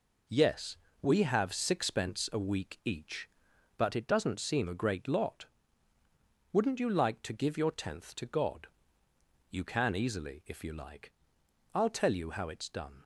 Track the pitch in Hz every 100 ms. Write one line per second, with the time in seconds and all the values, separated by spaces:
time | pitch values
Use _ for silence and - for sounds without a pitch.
0 | _ _ _ 117 143 - - - _ _
1 | 139 185 165 120 95 - - 180 - -
2 | 92 87 - 110 98 98 92 - 120 80
3 | - - - _ _ _ _ - 107 117
4 | - 214 160 98 - 151 87 90 107 95
5 | - 175 220 _ - _ _ _ _ _
6 | _ _ _ _ _ 190 220 254 247 185
7 | 120 113 - 110 143 151 156 - - 80
8 | - - 120 156 110 - - _ _ _
9 | _ _ _ _ _ 92 87 117 123 90
10 | 123 98 73 71 - - 80 78 69 73
11 | - _ _ _ _ _ _ 190 226 -
12 | 185 95 82 101 85 78 - 101 71 67